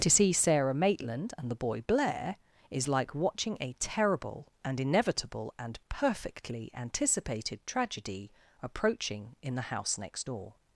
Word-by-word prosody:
To 175 - +6
see 195 +1 +9
Sarah 150 -6 +6
Maitland 165 - +1
and 125 -7 -6
the - - -2
boy 115 -1 -3
Blair 240 - +1 0.3
is 130 0 0
like 135 -2 +1
watching 190 +7 0
a 125 - -5
terrible 190 -8 0 0.2
and 135 -1 -2
inevitable 145 - +1
and 115 -2 -8
perfectly 125 - -3
anticipated 125 - 0
tragedy 105 - -4 0.3
approaching 125 - -2
in 130 -3 -4
the 130 -2 -4
house - - 0
next - - -6
door. - - -9
135 Hz, 140 wpm, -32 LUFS, 120-200 Hz, 0.3 s, see